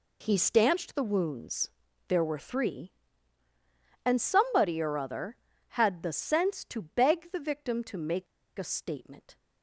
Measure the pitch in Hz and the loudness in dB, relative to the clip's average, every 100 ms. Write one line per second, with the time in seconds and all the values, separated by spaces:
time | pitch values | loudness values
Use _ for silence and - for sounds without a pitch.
0 | _ _ - 196 - 226 233 359 - - | _ _ 0 2 4 4 4 2 -2 -4
1 | 226 202 165 131 78 - - _ _ _ | 0 0 0 -4 -8 -8 -8 _ _ _
2 | _ 180 160 151 - 254 254 - 175 _ | _ 0 0 -2 -4 -2 -2 -4 -14 _
3 | _ _ _ _ _ _ _ _ _ _ | _ _ _ _ _ _ _ _ _ _
4 | 247 247 - 381 523 440 185 160 156 147 | 0 0 4 2 4 2 2 0 -2 -2
5 | 135 120 180 - _ _ _ - 220 175 | -4 -6 -6 -10 _ _ _ 0 0 0
6 | 170 - - 311 381 - - 226 156 - | -6 -6 -2 0 0 -2 -10 -10 -6 2
7 | 269 330 349 359 285 285 - 233 233 180 | 4 2 -2 -6 -4 -4 -4 -4 -4 -6
8 | 156 180 _ _ _ - 180 - - 147 | -2 -4 _ _ _ -10 -8 -8 -6 -10
9 | - 143 _ - _ _ | -10 -20 _ -20 _ _